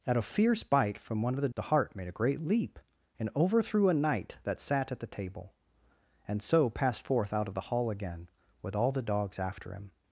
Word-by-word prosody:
At 125 -1 +3
a 115 - +2
fierce 225 - +3
bite 120 -8 +3
from 110 +1 -4
one 125 +3 0
of 140 - -3
the 140 - +2
the - - -4
hart 150 -7 +2
made 90 -2 -8
a 90 - -12
great 135 +7 +1
leap, 210 +8 0 0.4
and 110 - -2
overthrew 205 +3 +4
a 175 - +4
knight 145 - 0
that - - -3
sat 135 -1 0
at 130 - -5
the 115 - -7
table, 95 -1 -9 0.7
and 105 +1 -3
so 155 +1 +5
passed 125 +1 -1
forth 115 -6 +1
out 105 -1 0
of 100 - -8
the 95 - -5
hall 120 -1 0
again, 90 -5 -7 0.3
with 100 - -6
all 120 +6 +3
the 135 -1 -2
dogs 105 -2 -2
after 95 +2 -6
him. 100 -2 -13
115 Hz, 225 wpm, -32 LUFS, 100-140 Hz, 0.7 s, so